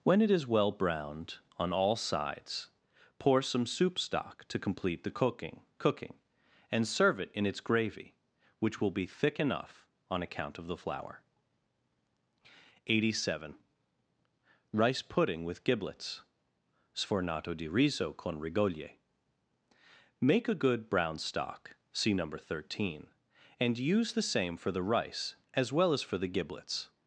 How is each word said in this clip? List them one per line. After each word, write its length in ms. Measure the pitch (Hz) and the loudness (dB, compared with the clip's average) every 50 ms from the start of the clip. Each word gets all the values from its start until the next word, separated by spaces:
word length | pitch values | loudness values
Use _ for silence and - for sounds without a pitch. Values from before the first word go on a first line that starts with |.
| _ | _
When 200 | 156 180 208 226 | 6 6 6 6
it 80 | 202 | 6
is 160 | 202 175 139 | 4 2 4
well 240 | 120 113 107 101 104 | 2 4 4 4 4
browned 680 | 98 - 95 87 82 78 73 73 73 78 85 - - - _ _ _ | 2 2 2 2 2 0 -4 -6 -8 -10 -10 -10 -12 -16 _ _ _
on 140 | - 87 87 | -2 0 2
all 240 | 92 95 95 101 113 | 2 4 4 4 2
sides, 720 | 110 - - 98 76 73 71 - - - - - - - - _ _ _ _ _ _ - _ _ _ | 0 -2 -2 -2 0 0 -2 -4 -6 -10 -10 -10 -10 -10 -12 _ _ _ _ _ _ -20 _ _ _
pour 240 | - 143 131 131 135 | 4 4 4 4 4
some 240 | - - 123 120 | 2 0 0 0
soup 320 | 117 - - 180 185 180 - | -2 2 2 2 2 2 -2
stock 460 | - - - 78 - - - - - | -6 -2 -4 -4 -4 -6 -14 -20 -14
to 100 | _ - | _ -6
complete 460 | 117 - 107 92 - - 92 82 78 - | -2 -2 -2 -2 0 -2 -2 -2 -2 -6
the 80 | - | -8
cooking 500 | - - 135 120 - - 85 - - - _ _ _ | 0 2 0 0 0 -4 -12 -12 -12 -16 _ _ _
cooking 380 | _ - 147 143 - - - - _ _ _ _ _ _ _ _ _ _ _ | _ 0 0 0 0 -10 -14 -16 _ _ _ _ _ _ _ _ _ _ _
and 160 | - 113 113 | 0 0 0
serve 320 | 110 - - 196 196 139 98 | 0 2 4 4 4 4 0
it 100 | 90 - - | -6 -6 -2
in 120 | 104 101 | 0 0
its 140 | 98 92 - | 0 -2 -4
gravy 560 | _ - 113 113 113 104 - - - - _ _ _ _ _ _ _ _ _ | _ 2 2 2 2 0 -4 -10 -18 -18 _ _ _ _ _ _ _ _ _
which 240 | _ 113 110 - - | _ -2 -2 0 0
will 100 | 110 98 | -2 0
be 140 | 87 101 92 | 0 0 -4
thick 340 | - - - - 151 - - | -4 -2 0 0 0 0 0
enough 480 | 147 135 92 - - - - - _ _ _ _ _ _ | 0 0 0 -2 -6 -12 -18 -20 _ _ _ _ _ _
on 120 | 95 90 | -4 -4
account 360 | 87 - - - 80 73 76 | -4 -6 -6 -6 -6 -6 -8
of 80 | - 85 | -10 -8
the 100 | 85 90 | -8 -8
flour. 480 | - - - 71 67 - - - - _ _ _ _ _ _ _ _ _ _ _ _ _ _ _ _ _ _ _ _ _ _ _ _ _ - - - - - _ _ _ | -6 -4 -6 -6 -6 -8 -12 -16 -18 _ _ _ _ _ _ _ _ _ _ _ _ _ _ _ _ _ _ _ _ _ _ _ _ _ -20 -20 -20 -20 -20 _ _ _
Eighty 380 | - 113 110 107 110 107 - - | 2 4 4 4 2 2 0 -2
seven 300 | 101 82 76 78 76 71 - _ _ _ _ _ _ _ _ _ _ _ _ _ _ _ _ _ _ _ _ _ _ | -2 -4 -4 -6 -12 -14 -16 _ _ _ _ _ _ _ _ _ _ _ _ _ _ _ _ _ _ _ _ _ _
RICE 300 | - 107 110 123 131 - | 2 4 4 4 4 0
PUDDING 420 | - _ - 180 170 117 85 82 85 | -8 _ 2 2 2 2 0 -4 -4
WITH 220 | 85 87 - _ | -6 -6 -2 _
GIBLETS 560 | - 127 107 92 76 - _ - - - - - _ _ _ _ _ _ _ _ _ _ _ _ _ _ | 2 2 2 0 -8 -8 _ -12 -12 -12 -12 -16 _ _ _ _ _ _ _ _ _ _ _ _ _ _
(Sfornato 580 | - - - 107 95 90 87 80 78 - 90 85 | -8 -2 0 0 0 0 0 -4 -4 -4 -6 -6
di 140 | 78 82 | -6 -6
riso 460 | 78 82 113 143 147 135 - - 76 69 | -2 2 2 2 2 2 -2 -4 -4 -4
con 260 | - - 92 82 76 | -6 -6 -6 -6 -4
rigoglie) 560 | 73 82 82 104 104 101 85 78 71 - - _ _ _ _ _ _ _ _ _ _ _ _ _ _ _ _ _ _ - - - _ _ _ _ | -6 -2 0 2 0 0 0 -4 -12 -14 -16 _ _ _ _ _ _ _ _ _ _ _ _ _ _ _ _ _ _ -20 -20 -20 _ _ _ _
Make 260 | 127 131 170 233 - | 4 6 6 4 4
a 80 | - 214 | 0 -2
good 320 | 147 - 131 120 117 113 | 2 2 2 2 2 -2
brown 300 | - 101 92 85 80 78 | 0 0 2 2 0 -2
stock 580 | 76 - - - 82 67 - - - _ - - _ _ _ | -6 -8 -4 -4 -4 -4 -4 -8 -14 _ -20 -20 _ _ _
(see 220 | _ - - 113 101 | _ -2 0 2 2
number 240 | 92 85 76 76 | 2 0 -4 -6
thirteen) 680 | 78 - - 85 78 76 _ - - 107 92 76 76 73 - _ _ _ _ _ _ - - - _ | -12 -8 -6 -8 -8 -6 _ -6 -4 -4 -6 -6 -10 -16 -20 _ _ _ _ _ _ -20 -20 -6 _
and 180 | 123 120 120 | 0 0 0
use 360 | 120 127 147 190 226 233 220 - | 0 0 0 2 2 0 0 -2
the 160 | 226 202 - | -4 -2 0
same 260 | - 117 92 87 85 | 0 0 0 0 -4
for 160 | 85 - 101 | -4 -4 -2
the 140 | 87 92 90 | -2 0 0
rice 500 | 98 117 104 73 67 - - - - - _ _ _ - | 2 0 0 0 -2 -8 -8 -8 -10 -12 _ _ _ -2
as 180 | 135 131 113 | -2 -2 0
well 200 | 131 160 185 180 | 0 2 2 2
as 100 | 147 127 | 2 0
for 160 | - - 104 87 | 0 -4 -2 -2
the 100 | 95 90 | -2 -2
giblets. 600 | 90 95 82 76 - - - - - - - - _ _ _ | -2 -2 -4 -4 -8 -12 -10 -8 -8 -8 -8 -12 _ _ _